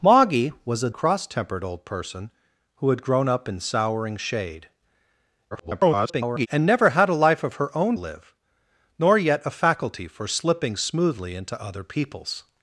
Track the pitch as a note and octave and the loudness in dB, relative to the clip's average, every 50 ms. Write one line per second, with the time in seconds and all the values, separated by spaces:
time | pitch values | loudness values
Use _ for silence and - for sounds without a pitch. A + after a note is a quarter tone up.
0 | F3 F#3+ A#3 C4 C4+ G#3 D3+ A#2+ A#2 D3+ - _ _ A#2+ A#2 A2 B2+ A#2+ A2+ - | 8 8 8 8 8 6 4 0 0 0 -4 _ _ -4 -2 -2 -2 -4 -2 0
1 | - D#3+ F#3+ F#3+ - - - A#2+ G#2 - G2+ F#2 F#2+ F#2 F2+ E2+ _ - G#2 F#2 | 0 0 0 0 -4 -6 -6 -6 -4 -4 -6 -6 -4 -6 -8 -8 _ -10 -8 -8
2 | E2+ - - F#2 G2+ A2+ _ _ _ _ _ _ _ _ _ _ C#3+ C3+ C3 A#2+ | -8 -10 -10 -12 -14 -14 _ _ _ _ _ _ _ _ _ _ 0 0 0 0
3 | - C3+ C3 C3 C3+ C3 B2 B2+ - - G2 F2+ - - - A2+ A2 A2 A2 A2+ | 0 0 0 2 2 2 0 -2 -2 -6 -8 -8 -6 -4 -2 0 0 0 -2 -2
4 | A2 A2 G#2+ G2+ - - - A2 F#2+ E2+ D#2 D#2+ - _ _ _ _ _ _ _ | -4 -6 -6 -8 -6 -6 -4 -4 -6 -6 -10 -14 -18 _ _ _ _ _ _ _
5 | _ _ _ _ _ _ _ _ _ _ G2 - _ - G#2+ F2+ G3 F3 - G2+ | _ _ _ _ _ _ _ _ _ _ -16 -14 _ -10 -2 2 2 2 4 2
6 | G#2+ - - C#3 A#2 A#2+ A#2+ A#2 A#2 - - D3 D#3 F3 A#3 A#3+ A3+ F#3 A#2+ E3 | 0 -2 -2 -4 -4 -2 -2 -2 -2 0 0 2 4 4 4 4 4 2 4 4
7 | G3+ F#3+ F3 D3+ D#3 D#3 D#3+ - - C3+ - - C#3+ C#3 - D#3 F#3 A3+ A#3+ F#2 | 2 2 2 4 4 4 4 2 -2 -8 -4 -4 -6 -4 -2 -2 0 0 -2 -2
8 | F2+ D#2+ D2+ D#2 _ _ _ _ _ _ _ _ _ _ _ _ _ _ _ - | -4 -8 -10 -12 _ _ _ _ _ _ _ _ _ _ _ _ _ _ _ 0
9 | D#3+ F3+ G#3+ G#3+ F3+ D3+ C#3+ D3 - - - - - E3 D#3+ - - A2 - - | 4 4 4 4 4 2 0 0 -2 -8 -4 2 2 2 2 2 -4 -8 -6 -10
10 | F2+ E2 _ - G#2+ G2+ - - - E3 E3 E3+ D3 B2 G#2 - - - - D#3+ | -14 -14 _ -10 -8 -6 -6 -2 2 0 2 2 0 -4 -4 -4 -6 -4 0 0
11 | F3 E3+ C#3 G2+ F#2 F2+ F2+ F#2 F#2+ - A#2+ - A2 G#2 F#2 G2 F#2 - - D3 | 0 0 0 -2 -8 -8 -8 -8 -8 -8 -10 -8 -8 -10 -10 -10 -12 -6 -4 -4
12 | C#3+ C#3 - G2+ G2+ - - - _ _ _ _ | -4 -4 -6 -12 -10 -10 -12 -12 _ _ _ _